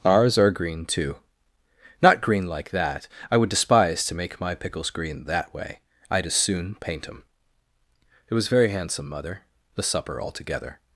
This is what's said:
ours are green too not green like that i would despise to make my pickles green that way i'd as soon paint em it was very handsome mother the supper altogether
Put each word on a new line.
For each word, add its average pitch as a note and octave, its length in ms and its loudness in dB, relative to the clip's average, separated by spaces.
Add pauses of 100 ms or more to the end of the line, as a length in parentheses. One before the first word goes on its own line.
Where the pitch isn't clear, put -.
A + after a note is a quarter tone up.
ours G#2+ 340 6
are G2+ 140 8
green E2 340 -6
too D2 320 -4 (840)
not F3 200 6
green G2 260 0
like D#2 240 -8
that D2+ 360 -4 (240)
i A#2 60 4
would A2+ 120 4
despise G2 560 4
to - 100 -6
make F2 260 -8
my F2+ 140 -4
pickles - 340 -8
green D#2 360 -8
that D#2+ 280 -4
way - 260 -12 (300)
i'd F#2+ 160 0
as E2+ 100 -4
soon F#2+ 400 0
paint - 320 -8
em - 160 -18 (1040)
it - 40 -2
was A2+ 160 0
very A#2+ 220 4
handsome F2 360 -6
mother D2 360 -10 (320)
the G2+ 80 -4
supper - 380 -4
altogether - 600 -10 (140)